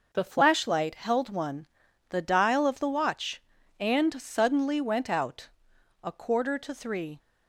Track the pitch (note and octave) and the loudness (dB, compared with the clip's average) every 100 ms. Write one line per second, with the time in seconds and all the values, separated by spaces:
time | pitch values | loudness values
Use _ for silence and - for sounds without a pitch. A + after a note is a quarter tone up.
0 | _ - F#3 - D4 D#4+ - D#3+ D#3 - | _ -6 -2 4 6 6 0 0 0 -4
1 | G#3+ B3 B3+ G3 D3+ C#3 D#3 _ _ _ | 0 0 0 -4 -4 -6 -12 _ _ _
2 | _ F3+ E3+ F#3 G#3 C4 D4 C4 C#4+ C#4 | _ -6 2 4 4 4 0 0 -2 0
3 | D4+ - - - _ _ _ _ G#3 C4 | -2 -2 -8 -10 _ _ _ _ 0 2
4 | D#4+ C#4 - - A#3 C#4 C#4 D4 B3+ A3 | 2 -2 -6 0 2 2 0 -2 0 -2
5 | B3+ E3 C3 - - _ _ _ _ _ | 0 -2 -2 -8 -20 _ _ _ _ _
6 | - - - A#3 B3+ C#4 - C4 A#3 G3 | -12 -10 -2 0 0 -4 -6 -10 -6 -6
7 | D#3+ D3+ _ _ | -6 -12 _ _